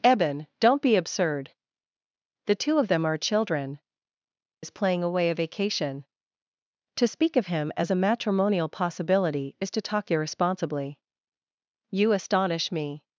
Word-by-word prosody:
"Eben, 160 - +4
don't 250 +5 +6
be 250 -5 +5
absurd. 160 -6 -1 0.9
The 205 - +3
two 300 +7 +1
of 275 - +3
them 165 -4 +2
are 160 0 0
children. 155 -8 -1 0.8
Is - - -12
playing 185 -4 -1
away 175 -1 +1
a 165 - -1
vacation. 165 -5 -2 0.9
To 240 - +4
speak 320 +7 0
of 245 -6 +3
him 160 -3 -3
as 170 +3 0
a - - +3
matrimonial 195 -3 +1
possibility 175 -4 -1
is 195 0 -4
to 220 - -2
talk 210 -1 -3
irresponsibly. 155 -3 -2 0.9
You 205 +3 +3
astonish 190 -4 +1
me!" 150 -3 -5
180 Hz, 135 wpm, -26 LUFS, 155-205 Hz, 0.9 s, don't